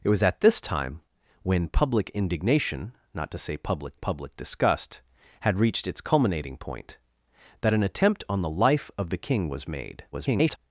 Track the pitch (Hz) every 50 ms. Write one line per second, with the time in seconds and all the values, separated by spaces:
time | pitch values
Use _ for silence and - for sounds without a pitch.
0 | - 104 107 95 101 92 - _ - 220 - - - - - 73 67 65 71 80
1 | _ _ _ _ _ _ _ _ _ 92 95 87 85 80 - - 151 139 120 110
2 | 95 - - 104 101 87 85 76 82 107 143 151 - - - 65 78 117 - _
3 | _ _ _ 82 76 - - 82 - - 78 73 - - 95 76 69 69 _ _
4 | - - 85 71 71 67 _ - - - - _ 131 110 78 - - - - -
5 | _ _ _ _ _ _ _ _ - 110 95 92 113 117 98 - - 92 85 -
6 | - - 160 151 131 101 87 78 71 69 65 - - - 64 55 - - - _
7 | _ _ _ _ _ _ _ _ - - _ _ - 110 107 107 101 95 _ -
8 | 190 208 214 - - - 101 98 87 80 78 87 110 131 147 143 - - _ -
9 | 98 82 95 87 - - 139 107 90 76 69 71 - - 78 69 60 50 - -
10 | - _ - 71 - - 120 98 165 151 - _ _ _